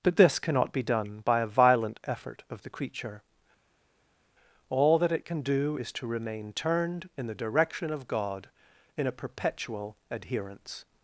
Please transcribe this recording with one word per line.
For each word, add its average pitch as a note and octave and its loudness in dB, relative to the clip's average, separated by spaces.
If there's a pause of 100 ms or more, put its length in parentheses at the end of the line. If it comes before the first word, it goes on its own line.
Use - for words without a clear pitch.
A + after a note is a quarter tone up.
But F3 2
this F3+ 8
cannot C3+ 0
be C3 -2
done G#2+ -2
by A#2 4
a A2+ 0
violent A2+ 6
effort A#2+ -8
of A2 -10
the - -12
creature; G#2+ -10 (1500)
all C#3+ 4
that E3 0
it - -4
can E3 -4
do C#3 0
is A#2 -8
to - -8
remain A2 -6
turned E3+ -2
in B2+ -6
the A2 -6
direction B2+ -2
of C#3 -8
God G2+ -2 (480)
in C#3+ 0
a B2+ 0
perpetual G#2+ -6 (120)
adherence. G#2 -8 (180)